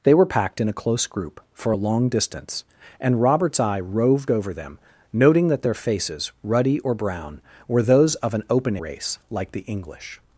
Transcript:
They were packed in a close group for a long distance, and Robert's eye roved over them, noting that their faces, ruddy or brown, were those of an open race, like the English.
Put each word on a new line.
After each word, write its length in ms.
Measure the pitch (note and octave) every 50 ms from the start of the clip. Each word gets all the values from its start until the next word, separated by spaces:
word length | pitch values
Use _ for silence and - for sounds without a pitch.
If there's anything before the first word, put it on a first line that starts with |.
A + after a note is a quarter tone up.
| _
They 100 | C#3 D3
were 120 | E3+ F#3
packed 340 | F#3 - A#2 G2 F#2+ _ -
in 80 | A2
a 60 | G#2+ G#2
close 340 | - - A#2 A2+ A#2 -
group 340 | - - G#2 F2 D2 _ - _ _ _
for 180 | - - A#2
a 60 | A2
long 340 | G2 G2+ G#2+ A2 A2+ B2+ B2+
distance, 540 | B2 A2 - - - - - - - - - _ _ _ - - - _
and 200 | - B2+ B2 A2+
Robert's 380 | A#2+ B2+ C#3+ D#3+ F3+ D#3 - -
eye 200 | A#2+ G#2+ G2+ G2+
roved 520 | F2+ F#2 G2 A2 A#2 B2+ C3+ C#3 C3+ C#3
over 220 | A#2+ A2 G2 G2 E2+
them, 260 | E2 D2+ C#2 C#2+ - _ _ _ _ _ _
noting 380 | - A2 C3 D3 D#3+ E3+ F3 E3+
that 140 | D3 C3 -
their 120 | B2 G#2+
faces, 560 | - - A#2+ G#2+ F#2 - - D#2+ D2 - - _ _ -
ruddy 360 | G#2 A2+ A#2+ B2+ C3+ C#3 D3+
or 140 | - C3 A#2+
brown, 460 | G#2 G#2+ G2 F2+ E2+ D#2 D2 D2+ D2+ _ _ - - -
were 160 | - A#2+ B2 A2
those 320 | G#2+ B2+ C#3 D#3 D#3+ D3+
of 160 | - - A2+ A2
an 100 | A2 - -
open 280 | A#2+ B2+ C3 B2 G#2
race, 400 | F2+ E2 D#2 C#2 - - - - - _ _
like 220 | A2+ G2+ F#2+ -
the 120 | - G2+ F#2+
English. 540 | - G#2+ G2 F2+ D#2+ - - - - - - _ _ _